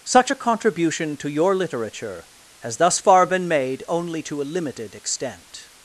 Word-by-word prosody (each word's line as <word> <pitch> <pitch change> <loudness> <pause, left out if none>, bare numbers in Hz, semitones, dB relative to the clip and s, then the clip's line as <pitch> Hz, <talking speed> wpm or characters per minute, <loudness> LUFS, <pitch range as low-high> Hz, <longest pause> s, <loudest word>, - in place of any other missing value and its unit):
Such 255 +2 +5
a 275 - +1
contribution 170 - -1
to 145 - -7
your 165 +7 +2
literature 140 - -6 0.3
has 115 0 -7
thus 175 +1 +4
far 185 -3 +7
been 185 0 -1
made 130 -5 -1
only 170 -2 -4
to 150 -1 -6
a - - -4
limited 160 +4 -7
extent. - - -7
170 Hz, 165 wpm, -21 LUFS, 150-185 Hz, 0.3 s, far